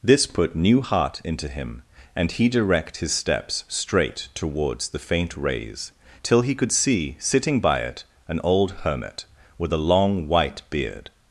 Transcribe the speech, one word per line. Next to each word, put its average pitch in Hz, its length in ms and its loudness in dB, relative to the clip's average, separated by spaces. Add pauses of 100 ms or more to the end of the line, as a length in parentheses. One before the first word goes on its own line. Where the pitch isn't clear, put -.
This 139 220 6
put - 300 0
new 101 260 6
heart 90 460 0
into 78 240 -4
him, 64 340 -10 (320)
and 87 160 0
he 117 160 2
direct 101 500 0
his 80 140 -4
steps - 560 -4
straight - 680 -2
towards 71 560 -4
the 73 100 -8
faint 85 360 -2
rays, 58 560 -6 (320)
till 120 200 4
he 135 120 0
could 127 180 0
see, 85 460 0
sitting 135 420 0
by 71 200 2
it, 62 240 -8 (240)
an 82 140 -4
old 92 300 2 (100)
hermit, 65 420 -4 (320)
with 80 160 -2
a 80 60 0
long 90 500 2
white 80 400 0
beard. 60 420 -6 (200)